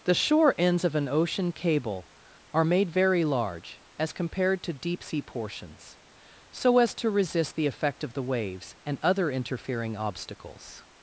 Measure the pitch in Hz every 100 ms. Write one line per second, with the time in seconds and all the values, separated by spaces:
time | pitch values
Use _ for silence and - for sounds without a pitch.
0 | - 175 - 302 311 - 180 175 170 147
1 | 139 147 170 - 180 - 175 151 120 95
2 | - - - - - 156 160 180 190 175
3 | 190 180 156 131 104 87 - - - -
4 | 156 - 170 - 185 190 - 143 175 175
5 | - 151 - 127 107 - 85 78 - -
6 | - - - - - - 254 247 233 -
7 | 226 202 185 170 156 - 147 - 147 -
8 | 135 127 127 123 104 92 - - - 139
9 | 165 190 170 131 123 127 - 120 113 104
10 | 107 92 - - - - - - - -